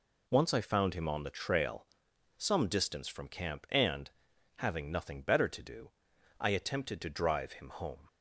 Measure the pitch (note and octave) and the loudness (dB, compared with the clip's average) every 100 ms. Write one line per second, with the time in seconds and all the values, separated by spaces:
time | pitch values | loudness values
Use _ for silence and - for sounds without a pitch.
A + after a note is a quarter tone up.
0 | _ _ _ C3+ E3 B2+ - G#2 G2 E2+ | _ _ _ 4 4 0 2 2 2 0
1 | D#2+ D2+ C#2 - - F2 C2+ A1 _ _ | -2 -2 -4 -6 2 2 2 -4 _ _
2 | _ _ _ _ - G3+ G2+ G2+ - D2 | _ _ _ _ 0 2 2 2 0 -4
3 | C2+ - C#2+ - E2+ C#2+ - C#3 G#2 C#2+ | -8 -10 -10 -6 -6 -6 0 2 2 0
4 | C#2+ _ _ _ _ - A2+ D#2+ C#2+ E2+ | -8 _ _ _ _ -4 -4 -2 -2 -2
5 | - C#2+ - D3 G#2+ - - A2+ - _ | -2 -6 2 4 4 -2 -12 -14 -14 _
6 | _ _ _ _ G#2+ G2 - C#3 C3+ F#2 | _ _ _ _ 2 2 0 -4 -4 -6
7 | D#2+ D2 E2 D2 C2+ - C#2 - E2 C#2 | -6 0 2 2 -2 -12 -14 -6 -6 -8
8 | D2+ _ | -18 _